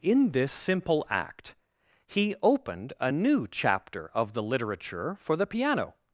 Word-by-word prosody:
In 235 - +5
this 130 +1 +1
simple 170 -4 0
act - - -4 0.5
he 205 -1 +1
opened 130 - +2
a 130 - +1
new 240 - +3
chapter - - -1
of 115 -1 -1
the 115 - -2
literature 120 - -4
for 155 - 0
the 200 - +1
piano. 255 +8 0
170 Hz, 145 wpm, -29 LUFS, 130-215 Hz, 0.5 s, In